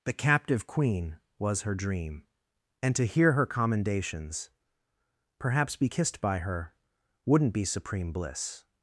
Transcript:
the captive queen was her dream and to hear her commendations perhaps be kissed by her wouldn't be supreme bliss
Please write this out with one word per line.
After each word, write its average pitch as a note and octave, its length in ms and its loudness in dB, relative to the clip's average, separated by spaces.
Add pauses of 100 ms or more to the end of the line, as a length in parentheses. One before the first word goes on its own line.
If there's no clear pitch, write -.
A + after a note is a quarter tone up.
the B2+ 100 -4
captive C#3+ 520 2
queen F2+ 520 0 (200)
was G#2 240 -2
her G#2 140 -2
dream F2+ 500 -4 (560)
and B2+ 140 0
to B2+ 100 2
hear E3 280 6
her C3+ 120 4
commendations G2+ 1040 -2 (880)
perhaps C3+ 380 0
be C3 140 2
kissed - 340 -2
by F#2+ 180 0
her E2+ 340 -4 (520)
wouldn't C#3 280 4
be G#2 120 -2
supreme F2+ 480 -4
bliss D#2 520 -8 (180)